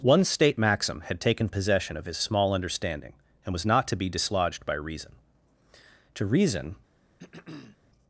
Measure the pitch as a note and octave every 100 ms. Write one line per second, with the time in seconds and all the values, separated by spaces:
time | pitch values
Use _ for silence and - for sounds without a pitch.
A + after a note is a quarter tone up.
0 | B2+ D#3+ F#3 - D3 C#3+ A2 G2+ - D2
1 | - F2+ A#2+ A2+ A2 G2 G2 G2 - D#2
2 | F2 D#2+ - G#2 G2 F#2+ F2+ - F#2 D2+
3 | B1+ - _ _ - F2 G#2 A#2+ - F#2
4 | F#2 F#2 - G2 F2 - - D2 D#2 D#2
5 | - - _ _ _ _ _ - - _
6 | _ - G2+ C3+ G3 F#2 C#2 F#2 _ _
7 | _ _ - - - D#3 A#2+ G2+ _ _